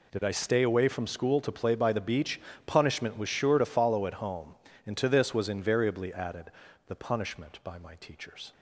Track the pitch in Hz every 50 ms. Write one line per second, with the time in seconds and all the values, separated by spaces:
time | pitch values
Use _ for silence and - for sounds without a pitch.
0 | _ _ - 98 101 101 101 - - - 123 123 127 120 117 120 127 131 - -
1 | 117 - - - 127 127 139 147 - - 92 - - 113 117 110 120 113 107 107
2 | 92 107 117 135 151 - - - - - - - - - - 156 147 139 - -
3 | 123 110 101 107 107 - - - - 139 147 147 120 - - 120 117 117 113 104
4 | 98 92 - - 113 101 92 85 78 76 - _ _ - - - _ 104 101 -
5 | - 127 135 135 123 - - 113 101 104 101 98 92 107 110 117 113 107 90 95
6 | 92 92 - 90 90 87 85 87 82 - - - - - - _ _ - 95 _
7 | - - 123 113 98 - - - 82 76 - - _ - 87 87 85 82 82 82
8 | - - 80 - - - - - - - _ _